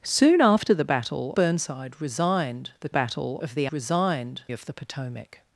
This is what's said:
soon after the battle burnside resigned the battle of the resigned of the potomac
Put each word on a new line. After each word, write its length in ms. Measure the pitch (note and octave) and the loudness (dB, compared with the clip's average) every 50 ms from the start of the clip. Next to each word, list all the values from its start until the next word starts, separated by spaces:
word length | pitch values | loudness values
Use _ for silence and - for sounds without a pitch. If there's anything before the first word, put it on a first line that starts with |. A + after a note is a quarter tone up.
| - | -4
soon 380 | - - - C4+ D4+ F4 E4+ | -2 2 6 6 8 8 8
after 320 | C#4+ G#3+ G#3 G#3+ - - G#3 | 8 6 6 4 4 2 2
the 100 | D#3 C#3+ | 2 4
battle 520 | - C#3 B2+ A#2 - D3 C#3 B2 C3+ | 0 0 0 0 -4 -6 -6 -6 -2
burnside 680 | - - F3 E3 E3+ E3 - - C3+ C3 C3 C3 B2+ _ | 0 2 2 2 2 0 -2 -6 -8 -10 -10 -12 -10 _
resigned 720 | D#3 C#3 A#2 D#3+ E3+ F3+ F#3+ F#3 D#3 B2+ A#2+ B2 C3+ - _ _ | -10 -8 -2 0 0 0 2 0 -2 -4 -6 -10 -12 -16 _ _
the 80 | - D3+ | -12 -2
battle 520 | - C#3+ B2+ A#2 - - - B2 C3 - | 0 0 0 0 -4 -6 -6 -6 -6 -6
of 160 | - A#2 A#2 | -8 -6 -2
the 120 | D3 C#3+ C3+ | -2 -2 -2
resigned 720 | D3 D3 A#2 - E3 F3 F#3 F#3+ E3 C3 A#2+ B2 B2+ - - - | -2 -4 -2 0 0 0 2 0 -2 -4 -6 -8 -10 -14 -10 -10
of 140 | A#2+ - - | -10 -10 -10
the 80 | - - | -12 -12
potomac 680 | - C3 - - C#3 C3 B2 A#2+ A#2 A2 _ - _ _ _ _ | -12 -14 -10 -8 -8 -8 -8 -8 -12 -14 _ -20 _ _ _ _